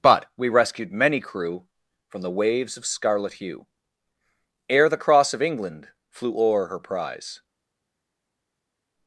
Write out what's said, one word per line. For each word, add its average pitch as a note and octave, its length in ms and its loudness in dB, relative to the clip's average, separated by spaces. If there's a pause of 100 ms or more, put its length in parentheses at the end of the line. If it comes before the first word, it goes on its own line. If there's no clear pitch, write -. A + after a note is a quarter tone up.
But A#2+ 260 6 (100)
we B2 120 -2
rescued A2+ 420 2
many C3 280 0
crew F2+ 460 -8 (440)
From G2+ 120 -12
the F2+ 100 -6
waves A2 460 -2
of A#2+ 80 -18
scarlet G2+ 480 -2
hue, - 340 -12 (1000)
Ere C#3+ 200 4
the D#3 140 -4
cross C#3+ 300 6
of A#2 80 -6
England G2+ 480 -6 (200)
flew A#2+ 280 -6
O'er G#2+ 300 2
her F2 120 -10
prize. D#2+ 640 -10 (1700)